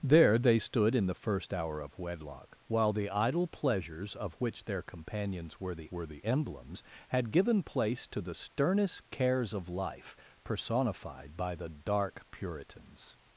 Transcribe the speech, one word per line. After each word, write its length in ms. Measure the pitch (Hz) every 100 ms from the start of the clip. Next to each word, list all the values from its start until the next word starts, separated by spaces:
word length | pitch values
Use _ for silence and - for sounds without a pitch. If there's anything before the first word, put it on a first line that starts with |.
There 360 | 135 156 127 113
they 180 | 123 117
stood 380 | - 123 104
in 100 | 123
the 80 | 92
first 400 | 87 - 98 -
hour 260 | 90 82 76
of 200 | 73 -
wedlock, 580 | 87 85 73 67 - - -
while 240 | 113 110
the 180 | 104 101
idle 360 | 101 117 160
pleasures 720 | 175 - 139 101 87 80 101
of 180 | - 104
which 300 | - 120 113
their 160 | - 95
companions 800 | - 85 80 107 101 92 82 -
were 160 | 92
the 180 | 82 78
were 160 | 87 80
the 200 | 73
emblems 580 | 107 135 123 71 64 92 - - -
had 220 | 127 120
given 320 | 139 202 220
place 440 | - 131 110 123 -
to 140 | -
the 120 | 87
sternest 720 | 85 - - 143 196 202 - _
cares 420 | - 127 131 123
of 160 | 104 87
life, 480 | 90 92 67 - - - -
personified 920 | - 110 - 117 123 - 80 73 69 80
by 180 | 90
the 140 | 85 82
dark 560 | 73 104 104 98 - -
Puritans. 880 | - 92 78 69 - - - - - -